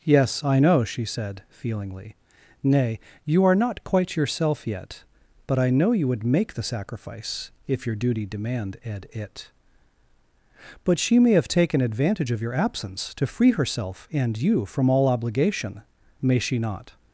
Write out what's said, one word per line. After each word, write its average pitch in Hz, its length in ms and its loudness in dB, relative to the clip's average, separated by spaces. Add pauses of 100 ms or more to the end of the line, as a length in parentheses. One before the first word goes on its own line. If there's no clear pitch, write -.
Yes, 143 400 4
I 139 160 4
know," 147 240 6
she 113 220 -6
said 101 440 -8
feelingly;" 101 680 -8 (480)
nay 135 360 0 (260)
you 170 180 2
are 185 120 6
not 226 280 -2
quite 185 320 0
yourself 151 500 -2
yet, 95 380 -8 (440)
but 131 120 0
I 127 100 2
know 151 220 2
you 175 160 0
would 113 160 -2
make 143 300 0
the 110 100 -6
sacrifice - 880 -10 (160)
if 131 180 -2
your 113 100 -2
duty 110 300 -2
demand 104 580 -6
ed 104 280 -10
it. - 380 -12 (1300)
But 175 160 2
she 240 200 4
may 240 120 6
have 170 160 4
taken 170 340 2
advantage 127 500 0
of 107 100 -2
your 117 120 -6
absence 127 600 -6
to 139 100 -2
free 247 260 4
herself 113 600 -4
and 120 260 0
you 139 280 0
from 131 240 0
all 135 180 4
obligation, 117 760 -2 (400)
may 127 180 4
she 127 180 -2
not 113 360 -6 (200)